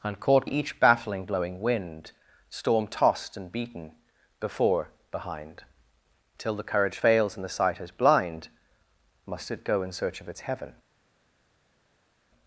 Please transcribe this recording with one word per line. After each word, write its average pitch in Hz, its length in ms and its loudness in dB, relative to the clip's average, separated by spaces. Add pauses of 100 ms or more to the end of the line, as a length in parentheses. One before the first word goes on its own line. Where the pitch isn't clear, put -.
And 101 160 -6
caught 135 280 4
each - 360 -4
baffling, 110 460 4
blowing 90 340 -2
wind, 95 520 -2 (380)
Storm 110 380 0
tossed - 500 0
and 92 140 -10
beaten, 95 400 -8 (480)
before, 98 500 0 (220)
behind, 80 520 -10 (760)
Till 107 180 -4
the 104 80 -6
courage 98 340 0
fails 113 400 4
and 98 80 -8
the 95 60 -8
sight 90 300 0
is 87 120 -10
blind, 107 580 2 (760)
Must 92 260 -8
it 107 120 -8
go 101 200 0
in 92 80 -6
search 90 300 -4
of 92 80 -12
its - 120 -12
heaven 127 320 -6 (1700)